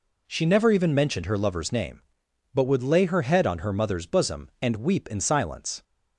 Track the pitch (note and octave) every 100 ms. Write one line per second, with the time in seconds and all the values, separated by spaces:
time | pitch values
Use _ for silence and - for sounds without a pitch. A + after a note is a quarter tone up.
0 | _ _ _ - E3 G#3 A3+ G3+ F3 C#3
1 | D3 - E2+ G#2 G#2 F2 D#2 A#2+ D#2 A1+
2 | _ _ _ _ _ C#3 B2+ C3+ C3 E3
3 | F#3 F3+ B2 F3+ B2+ F2 G2+ G2 A2 F2+
4 | E2 F#3 - D2 C#2+ _ B2 G#2+ C3 F#3+
5 | - G#2 - D3 F2 B1+ - - _ _
6 | _